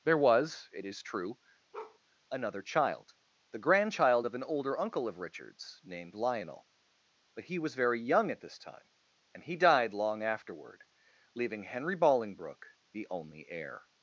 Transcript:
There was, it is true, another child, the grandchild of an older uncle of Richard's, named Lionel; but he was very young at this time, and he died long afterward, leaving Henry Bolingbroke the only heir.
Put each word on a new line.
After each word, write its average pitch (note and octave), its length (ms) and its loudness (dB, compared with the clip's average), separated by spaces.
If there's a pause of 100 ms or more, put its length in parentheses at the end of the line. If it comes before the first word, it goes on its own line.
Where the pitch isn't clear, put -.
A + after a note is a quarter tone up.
There D#3+ 140 4
was, C#3 560 4
it G2+ 100 -10
is G2 200 -10
true, G2+ 340 -6 (920)
another A2 320 -6
child, G#2+ 520 0 (360)
the A2+ 80 -8
grandchild D3+ 680 4
of A2 80 -4
an B2+ 120 -6
older C3+ 340 -2
uncle F3 260 -2
of F#2+ 120 -4
Richard's, - 680 -12
named F2 320 -12
Lionel; G#2+ 520 -4 (680)
but - 120 -12
he F3+ 120 -6
was D3+ 160 -4
very A#2+ 260 2
young E3 300 2
at - 140 -8
this - 160 -16
time, - 320 -20 (440)
and - 100 -20
he F3 120 -8
died C#3+ 380 6
long G#2+ 280 -2
afterward, A2 640 -6 (500)
leaving A2 300 -4
Henry C#3+ 320 -6
Bolingbroke A2 720 2 (260)
the G#2 180 -8
only D#2 380 -10
heir. D2+ 360 -10 (180)